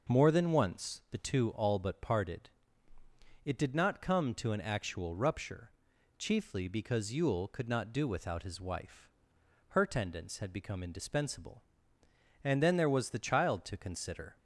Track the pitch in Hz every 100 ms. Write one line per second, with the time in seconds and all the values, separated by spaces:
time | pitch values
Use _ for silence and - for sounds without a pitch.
0 | - 123 151 165 170 156 98 - - -
1 | _ 120 - 135 113 - 104 101 95 -
2 | - 113 90 85 - _ _ _ - -
3 | - - - - 151 131 143 143 196 -
4 | - 185 139 107 120 104 92 104 - -
5 | 87 85 131 - - 92 113 _ _ _
6 | _ _ - 214 - 98 92 107 - 117
7 | 101 131 170 90 95 - 117 117 104 127
8 | 147 87 - 85 90 85 92 85 - -
9 | - _ _ _ _ _ _ 196 202 135
10 | 95 82 87 - 98 95 - 95 90 85
11 | - 147 147 - - - _ _ _ _
12 | _ _ _ _ 139 139 160 180 156 135
13 | 117 117 - 135 170 101 - 101 101 87
14 | - 85 - -